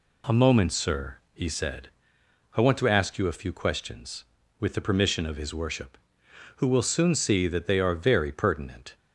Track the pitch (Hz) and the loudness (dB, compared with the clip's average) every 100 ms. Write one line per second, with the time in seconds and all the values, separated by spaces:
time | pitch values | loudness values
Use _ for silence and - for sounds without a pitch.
0 | _ _ - 117 131 120 87 - - 71 | _ _ 0 4 6 6 4 0 -4 -4
1 | 67 - _ - 87 - 76 64 - _ | -6 -16 _ -8 -6 -4 -6 -8 -18 _
2 | _ _ _ _ _ - 127 135 127 104 | _ _ _ _ _ 2 2 2 2 2
3 | 92 - 92 - 92 - 92 76 - - | 0 -2 -4 -2 -8 -4 -4 -4 -10 -16
4 | - - _ _ _ _ 101 - - 95 | -14 -16 _ _ _ _ -4 -4 -2 2
5 | 98 - 80 76 73 80 80 - 73 _ | 2 0 -6 -6 -8 -6 -8 -8 -12 _
6 | _ _ _ - - _ 131 127 - - | _ _ _ -20 -20 _ 0 2 0 0
7 | 175 151 - 98 90 85 - 95 92 85 | 0 0 2 2 2 -2 0 0 2 0
8 | 131 107 73 - 104 76 67 - - _ | 2 2 0 0 -2 0 -8 -14 -20 _
9 | _ | _